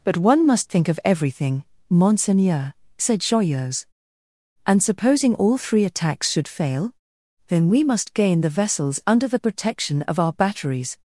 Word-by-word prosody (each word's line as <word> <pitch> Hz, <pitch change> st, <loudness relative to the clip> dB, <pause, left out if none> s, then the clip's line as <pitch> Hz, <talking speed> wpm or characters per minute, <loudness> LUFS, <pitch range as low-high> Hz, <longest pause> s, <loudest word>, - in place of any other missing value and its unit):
"But 190 Hz, -2 st, -1 dB
one 260 Hz, -, +5 dB
must 245 Hz, -7 st, +3 dB
think 170 Hz, -3 st, 0 dB
of 165 Hz, -, -1 dB
everything, 140 Hz, -5 st, -1 dB, 0.2 s
monseigneur," 185 Hz, -6 st, +2 dB, 0.2 s
said 230 Hz, -4 st, +1 dB
Joyeuse; 145 Hz, -, -1 dB, 0.8 s
"and 195 Hz, 0 st, +4 dB
supposing 245 Hz, +4 st, +2 dB
all 225 Hz, +7 st, +2 dB
three 215 Hz, -5 st, +1 dB
attacks 165 Hz, -5 st, -2 dB
should 155 Hz, -3 st, -2 dB
fail?" 170 Hz, -, -4 dB, 0.6 s
"Then 170 Hz, -1 st, +2 dB
we 255 Hz, +9 st, +4 dB
must 250 Hz, -9 st, -1 dB
gain 190 Hz, -6 st, +2 dB
the 165 Hz, -, 0 dB
vessels 150 Hz, -6 st, -1 dB
under 235 Hz, +6 st, +3 dB
the 250 Hz, -1 st, -1 dB
protection 215 Hz, -8 st, -3 dB
of -, -, -5 dB
our 165 Hz, -2 st, +1 dB
batteries." 145 Hz, -10 st, -3 dB
190 Hz, 150 wpm, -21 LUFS, 155-220 Hz, 0.8 s, one